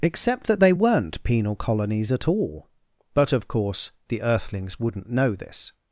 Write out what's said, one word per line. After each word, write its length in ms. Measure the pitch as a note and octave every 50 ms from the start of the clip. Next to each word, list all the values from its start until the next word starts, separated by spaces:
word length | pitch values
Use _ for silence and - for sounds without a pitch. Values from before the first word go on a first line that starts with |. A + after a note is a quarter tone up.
Except 460 | - E3+ - - - A#3+ B3+ B3 -
that 120 | - G#3+ F#3
they 140 | F#3+ F#3
weren't 500 | F#3 F3+ G#3+ A#3+ A#3 D3+ F#2+ D#2 - - -
penal 320 | - A#2+ A2+ G#2 G#2 G#2
colonies 540 | - - - A2 G#2+ G#2 G#2 G#2+ G#2+ A2 G#2
at 180 | C3 B2 -
all, 400 | D#3 F3+ A3 F3 E2 D2+ D#2 - _ _ _ _ _ _ _ _ _ _
but, 180 | C#3+ C#3+ -
of 160 | C#3 A#2+ -
course, 440 | - - A2+ G#2 G2+ G2 - - - _ _ _
the 140 | _ A#2+ G#2+
Earthlings 580 | A2+ A#2 A#2 G#2+ - - G2 F#2+ F#2+ F#2 - -
wouldn't 320 | A2+ G2 F2+ G2 - A2
know 240 | A#2+ B2 C3+ B2+ G2+
this. 380 | F#2 - - - - - - _ _ _ _